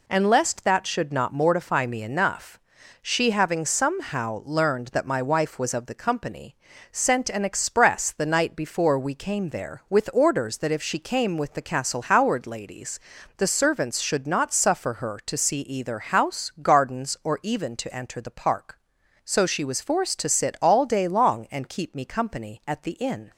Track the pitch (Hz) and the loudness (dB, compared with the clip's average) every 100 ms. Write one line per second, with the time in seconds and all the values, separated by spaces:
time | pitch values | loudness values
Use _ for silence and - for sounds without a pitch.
0 | _ 190 202 240 330 - 208 190 - - | _ 2 6 6 4 -2 2 2 0 -4
1 | 151 139 123 139 160 175 - 156 127 117 | -2 0 0 2 2 2 0 -2 0 -4
2 | 107 147 190 - - - _ _ - - | -4 0 0 -2 -14 -20 _ _ -20 -16
3 | - - 240 208 180 165 151 - 269 381 | -6 0 2 2 2 0 -2 0 0 0
4 | - 139 113 107 - 156 160 127 123 143 | -4 -4 -4 -6 -4 0 2 0 -2 -4
5 | - 131 131 160 156 - 127 123 120 117 | -2 -2 0 0 0 -2 -4 -4 -6 -6
6 | - 240 120 87 71 _ _ - - - | -2 -2 -6 -10 -16 _ _ -20 -14 -2
7 | - 254 254 208 196 - - 240 220 92 | 2 2 2 -2 -2 -2 -2 4 4 4
8 | - - 151 160 165 - 156 - 165 135 | -6 -2 2 2 2 -2 -6 2 4 4
9 | 135 135 190 208 180 110 80 - _ 202 | 0 -6 -6 -4 -4 -6 -8 -12 _ 2
10 | - 233 311 208 110 - 156 151 - 156 | 4 4 4 4 -2 -4 -2 -2 -2 -6
11 | - 254 220 160 143 - - 156 127 127 | -2 0 0 0 -2 -6 -4 -4 -2 -6
12 | - 214 262 139 120 113 101 - - - | 2 4 4 0 -4 -12 -12 -14 -14 -14
13 | - - - - 190 - 285 294 127 - | -16 -20 -20 -4 -2 2 2 2 -4 -2
14 | - 147 139 190 285 - 208 175 127 110 | -2 -4 -2 -2 0 2 2 2 -2 -4
15 | 117 107 - 147 - 143 139 135 120 107 | -6 -6 -6 -2 -2 -2 -4 -6 -6 -8
16 | - 190 320 - - - 147 147 131 127 | 0 0 2 -4 -10 -4 6 6 6 -4
17 | 135 - 160 151 208 233 135 117 - 127 | -8 -6 -4 -4 -2 -4 -4 -8 -10 -10
18 | 123 - - - 165 110 - - _ _ | -10 -10 -12 -2 0 0 -6 -20 _ _
19 | _ _ - - 180 - 135 127 - 339 | _ _ -2 2 2 0 -2 -4 -2 -2
20 | 370 - 151 - 135 - 160 220 277 208 | 0 -4 -2 0 0 2 4 4 4 0
21 | 180 196 247 113 110 139 127 - 170 143 | 2 4 4 2 -6 -8 -6 -8 -6 -8
22 | 127 - 233 - 107 110 - 151 - - | -6 -4 -4 -6 -10 -12 -8 -6 -6 -6
23 | 269 131 107 | -6 -6 -10